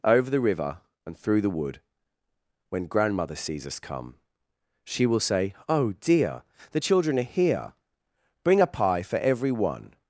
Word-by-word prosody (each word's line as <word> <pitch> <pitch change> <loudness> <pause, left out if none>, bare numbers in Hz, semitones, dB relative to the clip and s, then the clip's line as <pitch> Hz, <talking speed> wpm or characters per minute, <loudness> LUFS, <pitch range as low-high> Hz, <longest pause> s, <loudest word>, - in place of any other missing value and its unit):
Over 125 +4 +5
the 140 - +3
river, 80 - -1 0.3
and 85 - -11
through 105 +6 +1
the 100 -3 -1
wood 70 -4 -5 0.9
When 90 -1 -5
grandmother 100 -4 0
sees 75 -2 -6
us - - -7
come, 60 -2 -11 0.7
She 125 - 0
will 115 -2 +3
say, 95 -2 0 0.2
Oh 140 -9 +2
dear, 145 - +2 0.3
The 155 - 0
children 155 -4 +3
are 125 0 -3
here, 180 -2 +1 0.7
Bring 185 +3 +6
a 185 - +8
pie 90 - 0
for 95 - -3
every 130 0 +1
one. 110 -5 -3
110 Hz, 160 wpm, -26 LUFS, 85-135 Hz, 0.9 s, a